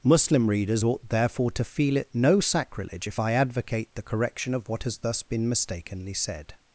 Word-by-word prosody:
Muslim 145 -3 +6
readers 105 +2 +1
ought 115 0 -1
therefore 120 +2 +1
to 125 - -2
feel 140 +2 +1
it - - -3
no 145 +12 +5
sacrilege 105 - -1
if 105 +3 -7
I 110 0 +1
advocate 120 -3 -1
the - - -7
correction 120 +3 -2
of 125 -6 -4
what 115 +3 -5
has 120 -5 -4
thus 115 -1 -2
been 115 0 -3
mistakenly 95 -4 -2
said. 95 - -4
115 Hz, 185 wpm, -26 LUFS, 110-130 Hz, -, Muslim